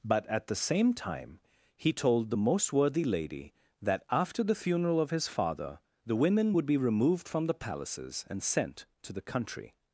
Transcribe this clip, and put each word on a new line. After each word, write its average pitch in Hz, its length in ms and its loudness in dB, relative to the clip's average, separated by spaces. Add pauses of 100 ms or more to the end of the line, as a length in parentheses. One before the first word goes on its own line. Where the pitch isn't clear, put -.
But 107 240 0
at 110 200 -4
the 107 80 -2
same 226 380 2
time 78 460 -10 (360)
he 156 180 0
told 117 360 2
the 110 80 0
most 131 360 0
worthy 143 300 2
lady 78 500 -4 (280)
that 95 280 0
after 175 340 0
the 208 120 2
funeral 175 440 2
of 151 100 0
his 165 180 -2
father 76 520 -2 (260)
the 113 100 0
women 202 380 4
would 165 140 2
be 143 120 2
removed 127 500 2
from 160 180 -2
the 165 80 0
palaces 71 760 -8
and 98 120 -6
sent - 440 -2 (160)
to - 120 -12
the 92 80 -6
country. - 540 -6 (180)